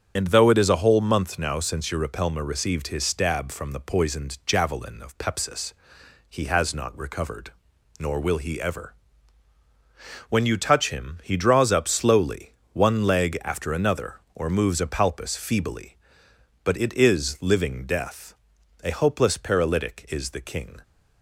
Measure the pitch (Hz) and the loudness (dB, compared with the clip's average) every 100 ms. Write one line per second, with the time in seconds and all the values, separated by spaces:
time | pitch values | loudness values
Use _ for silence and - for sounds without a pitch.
0 | _ 98 92 110 113 110 98 85 110 110 | _ -2 4 8 8 6 6 4 6 4
1 | 107 107 92 - 78 73 80 82 - 82 | 4 2 0 -4 -4 -2 -4 -4 -4 -4
2 | 76 - 87 78 71 73 98 85 - 78 | -4 -2 -2 -2 -6 -4 -2 -4 -4 -6
3 | - - 90 76 69 - 73 67 - 95 | -6 -2 -2 -2 -6 -10 -10 -10 -4 0
4 | 80 76 69 - - 98 80 69 62 58 | 0 -2 -10 -8 -2 0 0 -4 -10 -16
5 | - _ - - - - - _ _ - | -18 _ -6 -6 -8 -8 -12 _ _ -20
6 | - _ _ - 76 87 80 76 65 69 | -20 _ _ -10 -2 0 0 -6 -10 -10
7 | 71 - 80 57 64 _ _ _ _ _ | -10 -6 -6 -8 -16 _ _ _ _ _
8 | 76 73 80 80 76 78 85 - - _ | -4 -2 0 -2 -2 -4 -6 -6 -16 _
9 | _ _ _ _ _ _ _ _ _ _ | _ _ _ _ _ _ _ _ _ _
10 | - - - 113 117 107 - 147 - 69 | -20 -20 -2 0 2 0 4 2 2 -6
11 | 64 82 - 92 107 127 123 87 - - | -10 -14 -4 2 4 6 6 2 0 0
12 | 120 113 76 55 - _ _ - 107 110 | 4 4 2 -6 -14 _ _ 2 2 4
13 | 101 92 87 80 78 80 78 80 104 82 | 2 2 0 -4 -8 -8 -4 -2 0 -2
14 | - - _ - 80 95 104 82 - - | -6 -14 _ -8 -2 2 2 0 -4 0
15 | 101 - - - - 110 78 58 50 _ | 0 0 -10 -10 -2 -2 -2 -10 -16 _
16 | _ _ _ _ _ _ - 90 117 - | _ _ _ _ _ _ -2 0 -2 4
17 | 123 87 71 71 92 101 78 64 65 85 | 4 4 -2 -4 0 2 0 -6 -4 -4
18 | 65 - - _ _ _ _ _ 87 80 | -4 -14 -20 _ _ _ _ _ -6 0
19 | 151 - 117 - - 95 82 85 65 - | 0 2 0 0 0 0 2 0 -2 -12
20 | - 76 67 65 - - 62 - _ _ | -8 -8 -6 -10 -10 -10 -10 -18 _ _
21 | _ _ | _ _